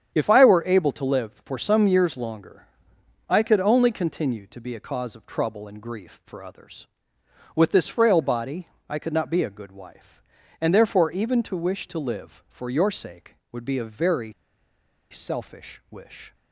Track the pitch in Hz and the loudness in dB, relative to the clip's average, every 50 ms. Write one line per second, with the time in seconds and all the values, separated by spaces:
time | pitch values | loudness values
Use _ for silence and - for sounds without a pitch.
0 | _ _ _ 160 139 - 214 247 269 240 190 170 160 185 185 190 156 147 - - | _ _ _ -2 2 4 8 8 8 8 8 4 4 2 2 2 2 2 -2 -2
1 | 139 131 139 131 117 107 _ _ _ - 139 120 - - 208 220 208 196 185 185 | -2 0 0 0 -2 -4 _ _ _ -10 -8 -8 -2 0 2 4 4 4 4 4
2 | 180 165 - 131 120 113 110 104 95 92 - - - _ _ _ _ _ _ _ | 2 0 -2 -6 -6 -6 -8 -10 -14 -18 -20 -20 -20 _ _ _ _ _ _ _
3 | _ _ _ _ _ - 175 208 220 - 220 190 185 202 240 262 247 240 214 - | _ _ _ _ _ 0 2 2 4 4 2 4 4 4 4 4 4 2 2 0
4 | 180 160 - - 160 135 120 107 101 - - 123 117 123 120 107 - - 143 127 | -2 -2 0 0 -2 -2 -2 -4 -8 -14 -16 -12 -10 -10 -10 -10 -8 -6 -6 -6
5 | 127 117 - 113 _ - - - 131 113 104 104 104 104 104 107 107 117 120 107 | -6 -8 -10 -16 _ -8 -2 -2 -2 -2 -2 -8 -12 -12 -12 -12 -10 -10 -10 -10
6 | 90 85 - _ _ - - 98 95 92 - - - _ - - - _ _ _ | -12 -16 -20 _ _ -16 -16 -14 -14 -14 -16 -18 -20 _ -20 -20 -20 _ _ _
7 | _ _ _ _ _ _ _ _ - _ _ 156 165 - - 185 - - - - | _ _ _ _ _ _ _ _ -20 _ _ 0 2 4 4 2 2 2 0 2
8 | 226 233 196 165 139 139 123 117 117 127 151 185 175 _ _ _ _ _ 147 151 | 4 4 4 4 2 0 -2 -2 -4 -6 -8 -10 -12 _ _ _ _ _ -8 -6
9 | - 165 151 160 147 135 160 180 143 104 98 104 101 98 98 98 92 87 - - | -6 -2 -2 -2 -2 0 -2 -2 -2 -2 -6 -12 -16 -16 -16 -18 -18 -18 -20 -20
10 | _ _ _ _ _ _ _ _ _ _ _ _ 160 165 175 208 233 - - 190 | _ _ _ _ _ _ _ _ _ _ _ _ 0 4 4 4 4 4 4 2
11 | 165 160 156 190 214 233 254 240 220 - 196 170 165 180 196 - - _ - 165 | 2 4 2 -4 -2 0 0 0 0 -2 -6 -4 -2 -4 -4 -4 -10 _ -8 -6
12 | 147 127 110 98 90 85 - - _ _ _ - 123 123 127 143 185 208 196 - | -4 -4 -6 -6 -8 -14 -20 -20 _ _ _ -10 -8 -4 0 0 0 0 0 -6
13 | - 95 87 87 _ - _ _ _ _ - 120 120 127 135 127 117 110 107 107 | -10 -12 -14 -16 _ -20 _ _ _ _ -12 -8 -4 -4 -4 -4 -4 -6 -4 -2
14 | 160 185 175 131 113 110 107 _ _ _ _ _ _ _ _ _ _ _ _ _ | 0 0 0 -2 -4 -10 -14 _ _ _ _ _ _ _ _ _ _ _ _ _
15 | _ _ - - - - 156 123 - - - 92 - - - - _ _ - 98 | _ _ -16 -14 -8 -6 -6 -6 -8 -10 -20 -18 -18 -18 -20 -20 _ _ -18 -18
16 | 92 - - - - - _ _ _ _ | -18 -18 -20 -20 -20 -20 _ _ _ _